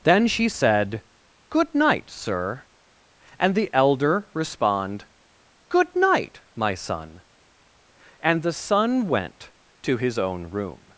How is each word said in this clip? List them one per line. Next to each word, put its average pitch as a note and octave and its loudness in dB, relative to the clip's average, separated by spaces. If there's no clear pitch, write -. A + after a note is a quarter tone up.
Then G3 4
she A3+ 0
said, G#2 2
"Good D#4+ 0
night, C#4+ 0
sir," G2 -6
and F#3 2
the G#3 0
elder C#3+ 2
respond, G2+ -2
"Good F4 2
night, F4+ 0
my G#2+ 0
son," E2 -8
and E3 0
the E3+ -2
son A3 0
went G#2 -2
to C3+ 0
his A#2 -2
own F2+ -4
room. F#2+ -8